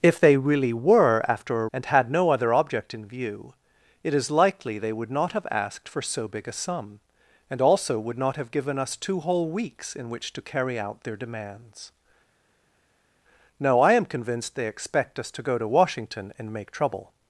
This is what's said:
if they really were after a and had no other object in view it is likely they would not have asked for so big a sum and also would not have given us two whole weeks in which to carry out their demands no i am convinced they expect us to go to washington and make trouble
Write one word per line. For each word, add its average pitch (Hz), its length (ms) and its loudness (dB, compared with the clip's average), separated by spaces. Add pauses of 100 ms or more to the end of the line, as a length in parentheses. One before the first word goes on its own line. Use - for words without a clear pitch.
if 165 160 6
they 143 180 8
really 135 360 2
were 127 540 6
after 113 340 -2
a 110 100 -2
and 127 140 -8
had 131 240 4
no 170 200 2
other 120 240 2
object 131 400 0
in 110 100 -12
view 110 500 -10 (500)
it 160 100 0
is 139 160 0
likely 151 480 2
they 110 140 -4
would 110 180 -6
not 139 220 -2
have - 180 -6
asked 104 380 -6
for - 140 -6
so 113 260 -6
big 104 180 -10
a 120 60 -10
sum 107 480 -8 (500)
and 127 100 -6
also 139 380 4
would 117 200 -6
not 131 180 -2
have 139 160 -10
given 139 260 -2
us 135 180 -4
two 190 240 -4
whole 170 300 -2
weeks - 460 -8
in 120 140 -10
which - 240 -10
to 113 80 -10
carry 127 360 -4
out 104 240 -8
their 110 140 -8
demands 110 760 -14 (1700)
no 131 220 4
i 165 140 8
am 240 120 4
convinced 120 500 -6
they 120 120 -4
expect - 500 -4
us 120 140 -10
to - 100 -14
go 120 160 -2
to 117 100 -4
washington 113 720 0
and 110 140 -10
make 107 200 -10
trouble 104 420 -4 (160)